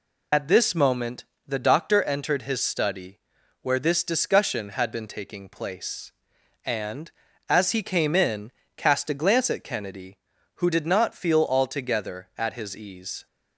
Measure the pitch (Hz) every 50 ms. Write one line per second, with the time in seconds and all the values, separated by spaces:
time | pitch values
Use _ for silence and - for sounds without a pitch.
0 | _ _ _ _ _ _ 147 147 139 139 180 233 226 - - 165 143 135 127 123
1 | 120 117 123 - - _ _ _ _ - 135 135 123 135 131 170 - - 208 208
2 | - - 143 147 139 - 147 131 120 139 135 117 - - - - 110 101 95 95
3 | 92 92 95 _ _ _ _ _ _ _ _ _ _ 127 127 131 131 160 170 -
4 | - - 165 160 - - 196 196 202 - - 120 104 101 - 131 123 113 110 117
5 | 110 104 - 110 98 - - 101 98 95 - - 117 101 92 90 - - - -
6 | - - _ _ _ _ _ _ _ _ _ _ _ 131 120 110 107 107 113 139
7 | 165 - _ _ _ _ _ _ _ - 151 175 185 - - 226 190 - 185 175
8 | 156 147 156 185 175 123 110 104 104 117 _ _ _ _ _ - - 156 143 -
9 | - - 143 135 151 185 226 254 247 - 139 92 - - 127 110 101 98 92 98
10 | 92 92 98 _ _ _ _ _ _ _ _ - 175 175 160 165 147 160 180 208
11 | 233 - - - - 170 160 156 156 - 131 131 135 127 - 143 127 123 117 107
12 | 95 101 90 90 92 _ _ - 113 113 113 123 107 98 - - 107 101 92 90
13 | 92 - - - - _ _ _ _ _ _